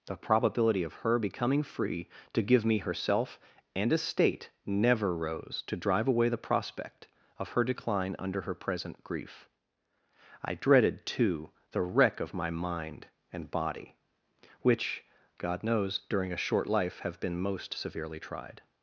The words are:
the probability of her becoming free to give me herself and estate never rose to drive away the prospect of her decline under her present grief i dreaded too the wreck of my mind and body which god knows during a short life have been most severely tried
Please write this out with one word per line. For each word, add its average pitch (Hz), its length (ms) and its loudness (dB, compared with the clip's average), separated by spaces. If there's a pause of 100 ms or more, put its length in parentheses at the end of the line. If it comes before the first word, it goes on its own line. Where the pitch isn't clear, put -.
the 95 120 -6
probability 113 640 2
of - 220 -8
her 117 140 2
becoming 123 440 0
free 101 460 -4 (240)
to 117 80 4
give 113 240 6
me 113 140 4
herself 104 600 0 (360)
and 107 180 2
estate - 560 0 (160)
never 104 500 2
rose 80 520 -4
to 104 100 -2
drive 101 300 2
away 117 200 4
the 117 100 0
prospect - 720 -4 (300)
of 98 120 -6
her 120 140 2
decline 104 540 -2
under 95 240 -4
her 92 140 -6
present - 480 -6
grief - 440 -8 (960)
i 92 120 -6
dreaded 110 500 4
too 85 460 0 (200)
the 101 100 0
wreck 110 380 2
of 80 140 -6
my 85 160 -2
mind 85 580 -6 (240)
and 80 200 -10
body - 460 -4 (640)
which - 440 0 (320)
god 90 260 -4
knows 107 360 0 (100)
during 92 220 0
a 87 60 -4
short - 300 0
life 98 320 0
have 87 200 -6
been 87 220 -2
most 98 320 -4
severely 78 460 -8
tried 65 420 -12 (220)